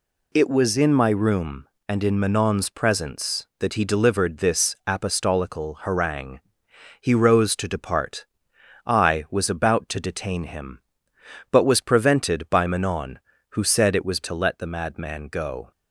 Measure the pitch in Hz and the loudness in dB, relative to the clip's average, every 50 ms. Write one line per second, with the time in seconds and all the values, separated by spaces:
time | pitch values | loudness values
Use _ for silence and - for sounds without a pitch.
0 | _ _ _ _ _ _ _ 151 151 - 135 131 127 113 104 131 147 151 147 135 | _ _ _ _ _ _ _ 2 2 4 4 2 2 2 2 2 2 4 4 4
1 | 120 110 107 98 107 107 104 92 82 78 69 69 69 _ _ _ _ - 104 101 | 4 2 2 2 2 2 2 0 -2 -4 -8 -12 -14 _ _ _ _ -6 -4 0
2 | 101 101 101 101 98 98 101 107 110 110 104 98 95 - _ - - 113 104 92 | 0 0 2 2 0 2 2 2 2 2 2 0 -2 -4 _ 0 0 0 0 0
3 | 85 71 - - - - - - - _ _ _ - 95 - 110 104 95 104 104 | -4 -8 -10 -10 -8 -6 -6 -8 -10 _ _ _ -6 -4 -2 -2 -2 0 0 4
4 | 110 120 101 101 92 87 80 76 95 90 80 - - - - _ _ - 95 95 | 4 4 4 2 -2 -2 -2 0 0 0 0 0 -2 -4 -4 _ _ -6 -4 -4
5 | - 98 - - - 95 92 92 90 - - 82 78 78 76 - - 98 95 90 | -4 -4 -4 -2 0 0 2 2 0 -2 -6 -8 -8 -8 -10 -8 -6 -4 -2 -2
6 | 85 82 76 69 65 67 65 69 _ _ _ _ _ _ _ - - - - _ | -2 -2 -4 -8 -10 -12 -16 -18 _ _ _ _ _ _ _ -20 -20 -20 -20 _
7 | _ 123 123 113 113 117 117 113 110 101 - - - 92 95 85 - - 90 78 | _ 2 2 4 6 6 6 6 4 2 -2 -6 -6 -6 -8 -8 -4 -2 -2 -2
8 | 67 - - - - _ _ _ _ _ _ _ _ - - - _ - 117 110 | -2 -4 -12 -18 -18 _ _ _ _ _ _ _ _ -20 -20 -14 _ 0 2 4
9 | 92 80 80 80 76 _ - 98 92 - 95 80 - 113 113 117 - _ - 113 | 4 4 2 0 -4 _ -4 -4 -2 -2 -2 0 2 2 2 0 -2 _ -10 -6
10 | - 95 - - - 98 92 87 82 76 76 76 69 67 64 - _ _ _ _ | -6 -6 -8 -8 -8 -6 -6 -6 -6 -8 -10 -12 -12 -12 -16 -18 _ _ _ _
11 | _ _ _ _ _ - - - - _ - 123 113 135 123 - _ - 127 117 | _ _ _ _ _ -20 -20 -20 -8 _ 4 4 6 6 2 2 _ 2 2 4
12 | 110 143 143 139 - - 87 76 - _ - 90 90 87 90 90 92 95 87 80 | 4 4 2 2 0 -2 -4 -4 -2 _ 0 0 2 0 -2 -2 -2 -2 -4 -4
13 | 67 65 64 - _ _ _ _ _ _ - 113 101 - - - 110 101 95 92 | -6 -8 -14 -18 _ _ _ _ _ _ -6 -4 -2 0 2 2 2 2 2 0
14 | - 92 92 - - - 87 82 90 92 - _ 90 85 85 85 85 80 78 - | -2 -2 -6 -6 -6 -8 -6 -2 -2 -2 -2 _ -10 -8 -8 -6 -8 -8 -8 -10
15 | 82 76 76 73 73 73 - 87 80 71 65 62 57 - _ _ _ _ | -10 -10 -10 -12 -12 -8 -8 -6 -6 -6 -8 -10 -14 -16 _ _ _ _